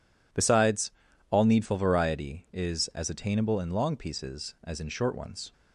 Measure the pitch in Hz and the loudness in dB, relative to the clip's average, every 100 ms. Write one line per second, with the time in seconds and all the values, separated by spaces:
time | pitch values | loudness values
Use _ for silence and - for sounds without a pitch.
0 | _ _ _ - - 113 110 107 - _ | _ _ _ -2 4 6 6 2 -6 _
1 | _ _ _ 101 110 113 110 98 95 87 | _ _ _ 4 6 4 2 0 4 4
2 | 82 76 71 78 _ 92 87 82 - - | 2 -2 -6 -10 _ -4 -4 -2 -4 -6
3 | 82 80 101 107 110 107 87 95 151 151 | -8 -6 -2 0 0 -2 -2 -2 -2 -4
4 | 80 73 67 71 - _ - 82 80 - | -8 -8 -10 -10 -12 _ -12 -8 -8 -4
5 | 123 - - - - _ _ | -4 -4 -12 -12 -16 _ _